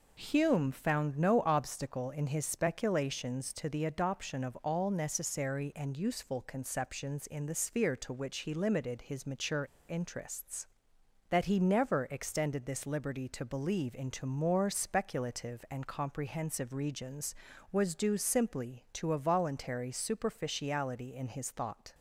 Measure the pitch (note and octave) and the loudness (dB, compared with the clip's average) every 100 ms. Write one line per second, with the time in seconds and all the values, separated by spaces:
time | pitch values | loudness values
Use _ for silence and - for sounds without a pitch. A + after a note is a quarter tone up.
0 | _ - - C#4+ D#4+ G#3 C3+ - - D3+ | _ -16 2 4 6 6 4 0 2 2
1 | D3+ C#3 F3 A#3+ - D3+ B2+ - C#3 C3 | 2 4 6 6 6 4 2 -6 -4 -2
2 | B2+ D3 D3 D3+ - - E3 - A3 E3+ | -4 -2 0 0 -2 2 0 2 2 4
3 | C#3 - B2 B2+ - - D#3 D3+ D#3 D3+ | 2 -2 -4 -4 -4 -4 -4 0 0 2
4 | F3+ G3 - C3+ C3 - D3+ E3 G3 F#3 | 0 0 -4 -4 -4 -4 -2 0 2 2
5 | D3+ - E3 - C3+ C#3 C#3+ - C#3 C3+ | 0 0 0 0 0 0 -2 -4 -4 0
6 | G#3+ - - B2+ - C3 B2+ - B2+ - | -2 -2 -4 -4 -4 -6 -4 -4 -4 -4
7 | C#3 C#3+ - D3+ D3 D#3+ - A#3 G3 B2+ | -4 -4 -6 -6 -2 -2 -2 2 2 2
8 | - B2+ C#3 - - D#3 G#3 F#3+ B2 A#2+ | -4 -4 -4 -4 -4 0 2 2 0 -6
9 | - C#3 C#3+ C3+ - D3+ C#3+ _ - E3+ | -6 -6 -4 -4 0 0 -2 _ -6 -4
10 | F3 - - - - - - _ _ - | -4 -6 -8 -10 -8 -10 -10 _ _ -20
11 | _ _ _ F3 E3 G3+ F#3 G3+ C4 D3+ | _ _ _ 2 4 4 6 6 4 2
12 | B2 C#3 - - D3+ C#3 B2+ C3 C#3+ D3 | 0 -4 -2 0 2 0 -4 -4 -2 -2
13 | C#3 C3 C3 - B2+ C#3 D3 G3+ B2+ B2+ | -2 -4 -6 -6 -4 -2 0 2 0 -2
14 | C3 - C3+ C3+ D#3+ F#3 G3+ - - F#3+ | -6 -4 -4 0 4 4 2 0 0 0
15 | G3 D3 B2 - A#2+ A#2+ - C3+ C3+ - | 0 -2 -2 -4 -8 -10 -8 -6 -6 -4
16 | C#3 D3+ C#3 D#3+ D#3+ - C3 C3 D3 C3+ | -4 -2 -4 -2 -4 -2 -4 -2 -2 -4
17 | B2+ C#3+ - - - - - G3 G3 D#3+ | -8 -6 -8 -8 -18 -20 -2 2 2 2
18 | G#3 G#3 - B3+ A#3 C3+ A#2+ B2+ - - | 2 2 2 2 2 0 -6 -8 -12 -4
19 | D#3+ D3+ C#3+ F3+ E3 C3+ - B2 B2 - | 0 2 4 4 4 -2 -4 -4 -4 -4
20 | - A3 A3 - D3+ - C#3+ D3 C3+ B2 | -2 0 -2 -2 -4 -2 0 0 0 -4
21 | B2+ C3 C3 C3+ B2+ - A#2 - - - | -8 -6 -6 -4 -6 -4 -4 -6 -16 -18